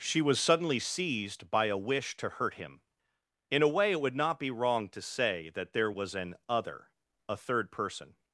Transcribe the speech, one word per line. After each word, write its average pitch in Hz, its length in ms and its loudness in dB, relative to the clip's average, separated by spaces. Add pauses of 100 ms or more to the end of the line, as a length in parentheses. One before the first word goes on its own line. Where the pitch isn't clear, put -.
She - 160 0
was 143 200 4
suddenly 165 400 4
seized 107 720 -4
by 110 160 2
a 101 100 0
wish 127 400 -4
to 104 120 -4
hurt - 260 -4
him." 73 260 -14 (680)
In 143 100 4
a 151 60 6
way 202 240 4
it 165 100 0
would 127 140 0
not 151 240 0
be 135 100 -4
wrong 117 400 0
to 101 120 -12
say 90 500 -2
that 90 220 -8
there 110 180 2
was 95 260 -4
an 87 220 -6 (100)
other, 107 460 -4 (340)
a 104 80 -2
third 113 340 -2
person." - 460 -8 (180)